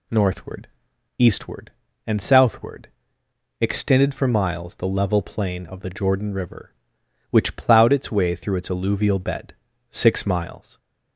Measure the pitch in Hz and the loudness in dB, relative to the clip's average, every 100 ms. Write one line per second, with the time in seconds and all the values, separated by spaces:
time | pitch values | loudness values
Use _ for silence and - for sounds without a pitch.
0 | _ 113 101 92 - - - _ _ _ | _ 2 2 0 -10 -12 -14 _ _ _
1 | _ - 120 - - 92 - _ _ _ | _ 2 2 2 -8 -12 -14 _ _ _
2 | - 107 - 131 131 - 90 85 - _ | -6 -4 4 4 4 0 -14 -14 -20 _
3 | _ _ _ _ _ _ 117 - - 131 | _ _ _ _ _ _ -4 -4 0 2
4 | 139 - 131 113 92 85 87 - 95 98 | 2 0 0 0 0 -4 -8 -6 -4 0
5 | 98 104 - - 95 90 87 95 95 90 | 2 0 -2 -4 -4 -4 -10 -10 -10 -2
6 | 95 95 104 95 90 - - _ _ _ | -2 0 -2 -4 -6 -10 -18 _ _ _
7 | _ _ _ 113 - - - 113 117 135 | _ _ _ 2 2 -6 4 6 6 2
8 | - 101 87 87 - 92 - 90 95 101 | 0 0 0 -2 -2 -4 -2 -4 -2 0
9 | 104 98 92 82 - - _ _ _ - | 0 0 -2 -6 -10 -20 _ _ _ 2
10 | 117 - 101 90 85 - _ - _ _ | 2 2 -2 -2 -4 -12 _ -20 _ _
11 | _ | _